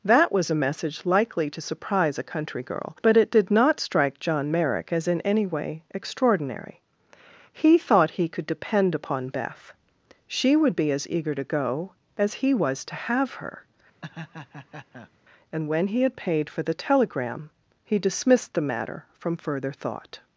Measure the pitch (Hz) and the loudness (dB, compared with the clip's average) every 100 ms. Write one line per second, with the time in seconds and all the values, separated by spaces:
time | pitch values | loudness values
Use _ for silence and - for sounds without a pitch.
0 | 196 247 339 202 170 156 135 156 156 156 | 6 6 6 2 0 0 0 -2 -6 -4
1 | 175 190 226 - 147 - - 160 - 196 | 2 2 2 -2 -4 -6 -8 -8 -2 0
2 | 160 139 - 151 156 - - - - - | 0 -2 -6 -6 -6 -8 -6 -6 -6 0
3 | 220 220 214 226 202 208 269 311 - 170 | 4 4 4 2 4 4 4 2 0 2
4 | 143 - - 156 143 165 151 95 - 170 | 2 0 -4 -2 0 0 0 0 -2 -2
5 | 170 170 196 214 196 160 151 156 _ 190 | 0 -2 0 0 0 -4 -6 -10 _ -12
6 | - - 247 190 139 67 - - _ _ | -10 0 2 2 -2 -8 -12 -18 _ _
7 | _ - - - _ - 311 330 - 202 | _ -20 -20 -20 _ 2 6 6 6 4
8 | 160 - 165 - 156 156 - 208 190 156 | 4 0 -4 -4 -6 -8 0 2 2 0
9 | - 135 127 127 120 - - - _ _ | -4 -4 -4 -6 -8 -12 -20 -20 _ _
10 | _ - _ - 254 302 302 180 151 139 | _ -20 _ 0 2 4 4 2 0 -2
11 | - 170 156 139 135 151 127 139 185 _ | -2 -4 -2 -4 -2 -2 0 -4 -6 _
12 | _ - 208 - 262 254 147 135 - 151 | _ -2 -2 0 0 2 0 -2 -8 -10
13 | - 247 262 - - - _ _ _ _ | -4 -2 -2 -4 -14 -14 _ _ _ _
14 | 165 - 160 165 143 147 - 147 - - | -16 -14 -16 -16 -16 -20 -18 -20 -18 -20
15 | 98 _ _ _ _ 160 151 156 190 233 | -20 _ _ _ _ -8 -2 0 0 2
16 | 262 - - 160 147 - 156 165 - 277 | 0 -2 -2 -2 -2 -4 -4 -4 2 2
17 | 226 143 123 135 151 _ _ _ _ 208 | 2 -2 -4 -6 -12 _ _ _ _ 0
18 | 190 - 254 247 - - 143 117 - - | 0 -2 4 4 2 -4 -2 -4 -6 -10
19 | - _ 175 170 - 139 135 131 127 - | -16 _ -6 -4 -4 -4 -6 -6 -8 -8
20 | - - _ | -14 -20 _